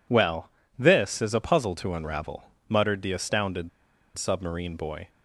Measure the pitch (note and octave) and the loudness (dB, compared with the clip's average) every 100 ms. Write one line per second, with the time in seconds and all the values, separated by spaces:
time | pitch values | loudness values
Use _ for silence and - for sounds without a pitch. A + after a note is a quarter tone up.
0 | _ A#2+ F2+ E2 - _ _ - C3+ F#3 | _ 4 4 0 -10 _ _ 2 6 6
1 | G2 - A2 A2 - E3 A2+ F2 F#2+ E2+ | 2 -2 -2 -2 2 2 2 -4 -4 -4
2 | D#2 D2+ D2+ - - _ _ G#2+ G#2 G2 | -4 -6 -6 -12 -16 _ _ 2 2 0
3 | F#2+ F2+ - G#2+ G2 F2+ F2 _ _ _ | -4 -4 -2 0 0 -4 -8 _ _ _
4 | _ - - F#2 F2 E2+ F2 E2 D2+ D2+ | _ -8 -4 -2 -2 -4 -6 -6 -8 -8
5 | - _ | -14 _